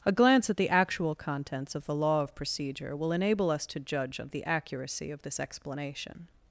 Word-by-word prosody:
A 200 - +4
glance 245 +2 +7
at 215 - +1
the 195 - +3
actual 180 -3 +4
contents 140 -2 -6
of 150 - -6
the 150 - -3
law 155 0 +3
of 145 +1 -9
procedure 140 -1 -4
will 160 +3 -2
enable 195 0 +2
us 150 -1 -2
to 155 - -7
judge 135 -2 -4
of 140 - -10
the 145 - -6
accuracy 140 -6 -3
of 145 -1 -11
this 140 0 -4
explanation. 145 +5 -8
150 Hz, 205 wpm, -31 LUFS, 140-175 Hz, -, glance